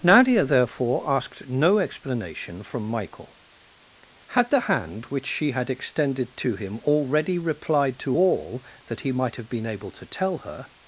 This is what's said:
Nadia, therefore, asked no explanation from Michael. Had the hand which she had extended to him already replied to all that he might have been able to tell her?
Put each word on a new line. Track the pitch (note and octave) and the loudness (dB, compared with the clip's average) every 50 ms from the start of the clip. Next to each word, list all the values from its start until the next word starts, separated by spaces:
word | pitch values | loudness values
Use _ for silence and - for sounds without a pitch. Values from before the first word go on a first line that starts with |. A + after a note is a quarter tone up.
| - | 8
Nadia, | F3 F#3+ A#3 C4 C4 B3 G#3+ D3 | 8 8 8 8 6 4 2 4
therefore, | C3 C#3+ B2+ B2 A2+ - - B2+ A#2 C3 D#3+ - | 4 4 4 4 2 0 -2 0 0 0 0 2
asked | D3 C3+ C3 - - - - - | 2 0 0 0 -4 -14 -16 -8
no | C3+ B2+ C3 D3 F3 G#3 G#3+ | -4 0 2 4 4 4 4
explanation | F3+ C3+ - - - C#3 B2+ A#2 G2 E2+ D2+ - - - F2 F#2 G#2 | 2 -2 -6 -10 -6 -4 -4 -4 -4 -6 -8 -10 -10 -10 -10 -12 -10
from | - - B2 G#2+ | -6 -6 -4 -4
Michael. | G#2+ A#2 A2+ G2 E2 - - - - - - - - - - - - - - - - - - - - - - - | -2 -2 -4 -4 -6 -10 -16 -18 -18 -20 -20 -20 -20 -20 -20 -20 -20 -20 -20 -20 -20 -20 -20 -20 -20 -20 -20 -20
Had | - - - A#3+ - | -2 0 0 2 2
the | D4 B3 | 2 0
hand | - - F#3 B2 E2 E2 E2+ A2 A#2 | 2 0 0 0 0 -6 -8 -10 -8
which | - C#3+ C3+ - | -4 -6 -4 -4
she | - - - D#3 D3 | -4 -4 -2 -2 0
had | B2 B2+ B2 - | 0 -2 -2 -2
extended | B2+ - - - - - D3 C#3 C3 C3 B2 - - | -4 -4 -6 -4 -2 0 0 0 0 -2 -4 -4 -6
to | - - B2+ G#2+ | -4 -2 -2 -2
him | F#2 G#2 F#2+ G#2 A#2 | -2 -6 -8 -8 -2
already | - D3 D3 D3+ C#3+ B2+ C#3 D3+ D#3+ F#3 F3+ | 0 2 2 2 2 0 0 0 0 0 -2
replied | F3 E3 E3 D3 - - - D#3 C#3+ C#3 C3+ C3 - | 0 0 -2 -4 -4 -2 0 2 2 2 2 -2 -4
to | - C3+ B2 | -2 0 2
all | D#3 F#3 F#3 D#3 F2 D2+ E2 G2+ B2+ - - - - - | 4 4 4 2 0 -2 -6 -8 -8 -10 -14 -20 -20 -10
that | - A#2+ - | -8 -8 -4
he | - C3+ | -4 -2
might | B2+ B2+ C3 A#2+ - | 0 0 -2 -2 -2
have | - A2+ - | -6 -8 -6
been | B2+ A2+ A2 | -4 -4 -2
able | A2+ G#2+ G2 G2+ F#2+ | -4 -6 -6 -8 -10
to | - - F#2 | -12 -12 -14
tell | - - - F#3+ F#3+ F#3 - | -14 -4 -2 -2 -2 -2 -4
her? | - - D2+ F#2+ C3+ - - - - | -6 -10 -10 -10 -12 -16 -20 -20 -20